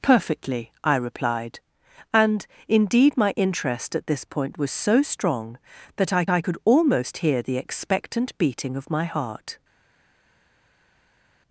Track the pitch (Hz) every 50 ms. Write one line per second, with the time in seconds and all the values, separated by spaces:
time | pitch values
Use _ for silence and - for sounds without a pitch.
0 | - - 262 233 - - 170 _ - 135 127 120 117 - _ _ - 156 143 131
1 | 123 120 _ - 139 120 120 117 117 117 - - _ _ _ _ _ _ _ -
2 | - _ - 220 220 220 214 202 - _ - - - - 220 220 214 185 233 240
3 | 262 294 - - 214 202 - - 190 190 180 - - 139 120 120 - - - 160
4 | - - 151 - - _ - 151 135 139 - - 147 135 - - - 208 214 262
5 | 285 - - - - 175 135 117 110 113 117 - _ - - - - - _ -
6 | 196 - 208 180 170 180 180 175 170 185 170 - _ 214 247 311 339 294 180 123
7 | 123 - - - - 160 139 123 120 - 127 127 - - - - - _ 190 -
8 | - - - 233 247 247 - _ 180 139 120 - - 131 131 139 - - 160 151
9 | 170 160 - 156 131 113 110 - _ - - _ _ _ _ _ _ _ _ _
10 | _ _ _ _ _ _ _ _ _ _ _ _ _ _ _ _ _ _ _ _
11 | _ _ _ _ _ _ _ _ _ _